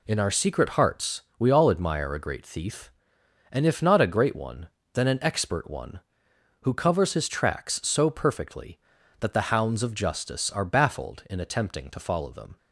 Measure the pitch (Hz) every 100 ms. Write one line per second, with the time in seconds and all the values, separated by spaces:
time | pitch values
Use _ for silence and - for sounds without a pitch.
0 | - 104 101 - 202 - - - 127 -
1 | - - _ _ 117 139 156 87 85 76
2 | 71 73 73 67 - - 90 - - _
3 | _ _ _ _ _ 131 160 - 165 202
4 | 104 98 135 - 65 62 85 _ _ 123
5 | 127 131 160 - - 85 - 71 58 -
6 | _ _ _ _ _ _ 131 123 170 175
7 | 190 - - - 117 - - - - -
8 | 156 151 151 - 80 - 71 - _ _
9 | _ _ 113 110 - 113 113 113 120 107
10 | 92 - - - - 101 90 131 143 -
11 | 65 - - 92 85 - 104 - 67 -
12 | - 87 71 62 52 - _